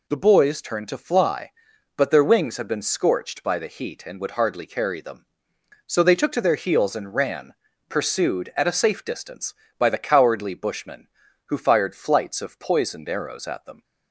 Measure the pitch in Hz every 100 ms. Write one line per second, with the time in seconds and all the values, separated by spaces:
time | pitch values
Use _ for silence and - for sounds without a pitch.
0 | _ 143 190 190 139 156 - 110 107 131
1 | - 180 135 67 - _ _ _ _ -
2 | 139 151 143 220 135 117 107 107 101 -
3 | 175 95 - - 98 90 80 - 113 76
4 | - 95 95 - 113 87 85 - 104 85
5 | 71 67 _ _ _ _ _ _ - -
6 | 170 180 285 254 180 151 - 143 101 110
7 | 98 110 135 80 65 _ _ _ _ 151
8 | - - 165 95 90 - 160 - 220 185
9 | - - - - - _ _ _ 120 101
10 | - 147 123 110 101 87 107 - - 64
11 | _ _ _ _ _ 143 - 113 95 -
12 | - 143 - - 101 _ - 165 120 80
13 | 78 98 73 62 78 58 - 76 _ _
14 | _